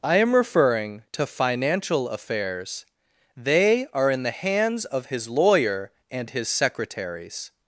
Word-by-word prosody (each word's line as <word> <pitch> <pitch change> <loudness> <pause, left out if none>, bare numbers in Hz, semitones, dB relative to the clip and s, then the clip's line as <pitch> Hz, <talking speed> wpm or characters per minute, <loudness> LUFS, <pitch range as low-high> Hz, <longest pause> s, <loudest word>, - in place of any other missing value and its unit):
I 170 - +4
am 225 +4 +4
referring 120 - +3
to 145 -2 -2
financial 130 +3 -1
affairs, 95 -4 -6 0.5
they 195 - +4
are 135 0 +2
in 130 -1 -1
the 120 - -1
hands 215 - 0
of 130 -1 -5
his 125 -5 -5
lawyer 120 - +3 0.2
and 125 -3 -7
his 115 - -4
secretaries. 85 -1 -3
130 Hz, 135 wpm, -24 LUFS, -, 0.5 s, I